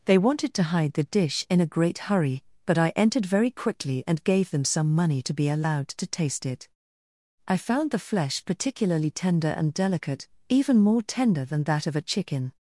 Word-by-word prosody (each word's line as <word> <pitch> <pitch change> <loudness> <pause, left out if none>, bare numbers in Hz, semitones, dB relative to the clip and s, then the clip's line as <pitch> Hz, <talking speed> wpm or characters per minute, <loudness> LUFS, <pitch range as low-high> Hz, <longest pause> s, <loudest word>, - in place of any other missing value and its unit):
They 195 -1 +7
wanted 275 - +1
to 190 - +3
hide 160 -3 0
the 155 - 0
dish 155 -1 0
in 180 -1 +4
a 170 - +2
great 165 +5 -1
hurry, 145 -10 +1 0.2
but 180 -3 +2
I 165 0 +4
entered 220 +2 +3
very 200 +7 +2
quickly 140 - -4
and 165 -2 -1
gave 190 -2 +2
them 150 -6 -2
some 155 +2 +2
money 160 -5 +2
to 165 - -4
be 145 -1 0
allowed 150 -1 -1
to 190 - -6
taste 155 -7 -3
it. 125 -2 -7 0.8
I 185 - +2
found 275 - -1
the 230 - 0
flesh 165 -8 -2
particularly 185 - -1
tender 170 -2 0
and 155 -1 -1
delicate, 160 -6 -2 0.2
even 260 -2 +5
more 215 +3 +4
tender 210 - 0
than 150 +3 -3
that 150 -1 0
of 165 -2 -3
a 150 - 0
chicken. 145 - -3
170 Hz, 200 wpm, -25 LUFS, 150-200 Hz, 0.8 s, They